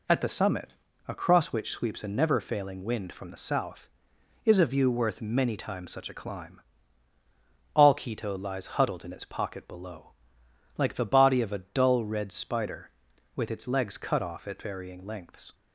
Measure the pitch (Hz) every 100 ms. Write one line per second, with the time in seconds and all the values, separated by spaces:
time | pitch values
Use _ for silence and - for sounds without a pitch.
0 | - 170 117 - 196 113 - _ _ _
1 | - - - 175 160 113 - - 117 -
2 | 101 107 156 127 - 107 98 95 98 120
3 | 92 - 90 - - 139 87 - - _
4 | _ _ _ _ - 202 143 135 131 120
5 | 113 - 107 123 127 104 - 95 90 101
6 | - - 113 95 82 90 _ _ _ _
7 | _ _ _ _ _ _ _ - 147 135
8 | - 107 107 95 98 95 - - 127 90
9 | 90 90 - - 104 98 - 87 90 82
10 | - _ _ _ _ _ _ - 135 -
11 | 110 135 135 127 107 101 - - 131 123
12 | 107 107 101 - - 120 104 82 - _
13 | _ _ _ - 113 113 - 131 110 -
14 | - 143 90 85 - 98 104 95 90 90
15 | 95 107 85 - - _ _